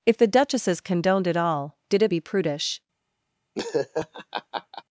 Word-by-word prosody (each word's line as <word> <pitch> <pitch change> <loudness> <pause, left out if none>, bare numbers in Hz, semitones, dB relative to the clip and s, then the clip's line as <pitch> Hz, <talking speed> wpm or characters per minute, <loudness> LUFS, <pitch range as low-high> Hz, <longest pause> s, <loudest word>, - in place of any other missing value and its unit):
If 230 -1 +4
the 235 - +7
duchesses 235 - +2
condoned 185 +1 +1
it 170 0 +1
all, 150 -4 -1
did 200 +1 +2
it 220 - +4
be 170 -4 0
prudish? 165 -4 -2
185 Hz, 120 wpm, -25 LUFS, 165-220 Hz, -, the